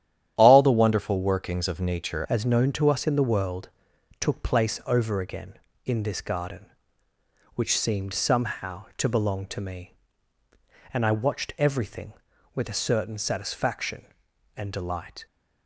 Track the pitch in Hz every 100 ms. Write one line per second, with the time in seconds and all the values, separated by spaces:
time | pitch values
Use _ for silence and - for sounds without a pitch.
0 | _ _ _ - 113 135 135 113 110 107
1 | - 98 95 95 - 90 87 82 90 87
2 | - 78 - 120 117 120 135 135 147 135
3 | - 143 131 104 95 92 - _ _ _
4 | _ _ - - - 120 113 - - 123
5 | 110 98 92 90 90 - _ _ - 117
6 | 104 98 - 90 87 92 - _ _ _
7 | _ _ _ _ _ - 113 - - 104
8 | 98 - - 123 113 - 95 90 - -
9 | 127 110 104 98 95 - 95 92 90 _
10 | _ _ _ _ _ _ _ _ - 123
11 | 110 110 127 - - - 147 139 104 -
12 | 95 - _ _ _ - 113 104 - 113
13 | 101 107 - 101 95 - 123 - - -
14 | - _ _ _ _ - 101 95 87 87
15 | - - - _ _ _